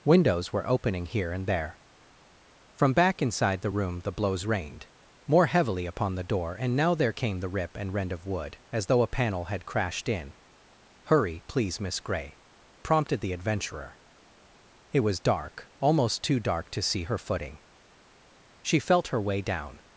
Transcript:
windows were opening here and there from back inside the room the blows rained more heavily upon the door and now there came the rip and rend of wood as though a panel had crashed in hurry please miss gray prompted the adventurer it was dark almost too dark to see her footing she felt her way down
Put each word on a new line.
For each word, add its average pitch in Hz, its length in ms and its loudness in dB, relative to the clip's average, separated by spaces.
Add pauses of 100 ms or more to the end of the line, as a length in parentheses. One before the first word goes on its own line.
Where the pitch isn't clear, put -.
windows 139 480 4
were - 160 -2
opening 101 380 0
here 87 260 -2
and 92 140 -4
there 85 340 -2 (920)
from 135 200 4
back 180 280 4
inside 101 400 2
the 110 80 -2
room 92 360 -2
the 98 80 -2
blows 98 340 0
rained 82 420 -4 (400)
more 160 200 6
heavily 110 380 0
upon 92 300 -2
the 90 80 -4
door 90 360 -2
and 123 160 0
now 165 200 2
there 131 160 2
came 101 280 -2
the 92 100 -4
rip 92 280 -4
and 98 160 -4
rend 95 180 -2
of 87 140 -8
wood 90 320 -6 (140)
as 110 160 -4
though 123 160 4
a - 40 0
panel 101 360 -2
had 90 220 -6
crashed 92 420 -4
in 82 260 -4 (720)
hurry 95 420 2
please 107 340 -2
miss 92 200 -4
gray 76 400 -6 (420)
prompted 151 400 0
the 92 140 -4
adventurer 90 640 -4 (960)
it 143 80 4
was 104 180 2
dark 80 500 -2 (120)
almost 139 420 2
too 135 160 2
dark 90 300 -2
to 104 120 -4
see 90 220 -2
her 98 140 -2
footing 78 420 -6 (1000)
she - 180 2
felt 180 280 2
her 123 120 0
way 101 220 0
down 76 400 -6 (160)